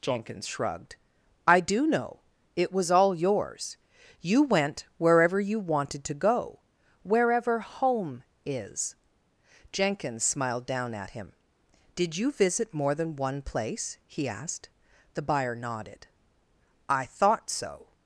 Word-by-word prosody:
Jenkins - - -5
shrugged. - - -5 0.5
"I 175 +1 +10
do 200 - +1
know. 315 - -1 0.3
It 175 0 +1
was 185 -1 0
all 190 +2 +7
yours. 185 +5 -1 0.4
You 220 - +4
went 150 - +1
wherever 170 +3 +6
you 205 +2 -1
wanted 150 -6 -2
to 150 - -3
go, 225 - 0 0.4
wherever 235 +2 +3
home 215 - -2 0.2
is." 130 -8 -4 0.8
Jenkins 195 - -1
smiled 125 -1 +1
down 125 -3 -4
at 100 -3 -9
him. - - -13 0.6
"Did 175 -2 -2
you 250 +8 0
visit 205 - +1
more 145 -1 0
than 165 -1 -4
one 135 0 -4
place?" - - -5
he - - -5
asked. - - -7 0.4
The - - -5
buyer 140 -6 -1
nodded. 115 -2 -10 0.8
"I 135 -1 +2
thought 200 - +2
so. - - -6
170 Hz, 130 wpm, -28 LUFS, 140-205 Hz, 0.8 s, I